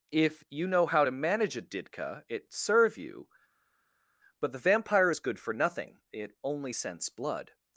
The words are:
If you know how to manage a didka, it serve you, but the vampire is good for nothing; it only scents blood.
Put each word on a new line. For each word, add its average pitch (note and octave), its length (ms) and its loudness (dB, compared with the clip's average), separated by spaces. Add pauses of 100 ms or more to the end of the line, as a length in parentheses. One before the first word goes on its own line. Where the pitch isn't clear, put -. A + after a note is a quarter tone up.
(100)
If D#3 380 2
you D3+ 180 -4
know F3+ 180 4
how D#3 200 4
to C3+ 80 4
manage E3 460 -2
a G#2+ 60 -6
didka, F2 640 -8
it - 240 -8
serve A3+ 440 2
you, B1 320 -12 (1120)
but C3 120 -2
the C3 60 -10
vampire F#3+ 520 4
is D#3 100 0
good A2+ 200 -4
for A2+ 140 -6
nothing; A2 480 -4 (100)
it G#2+ 320 -10
only C#3 300 -4
scents F2+ 400 -8
blood. A#2 420 -6 (240)